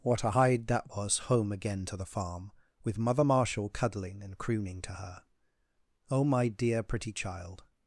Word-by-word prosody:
What 120 -2 +2
a 115 - +2
hide 125 -1 +5
that 120 -1 0
was 100 -1 0
home 115 -5 +3
again 100 -1 -4
to 90 - -6
the 95 -1 -8
farm, 90 0 -7 0.3
with 115 -3 -3
Mother 125 +6 +3
Marshall 130 -7 +3
cuddling 100 -3 -4
and 95 -1 -14
crooning 100 -6 -3
to 95 - -8
her: 90 -1 -12 0.8
"Oh, 135 +1 +3
my 125 -4 +4
dear 115 +1 0
pretty 110 +1 -5
child! 95 -2 -8
105 Hz, 175 wpm, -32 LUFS, 95-120 Hz, 0.8 s, hide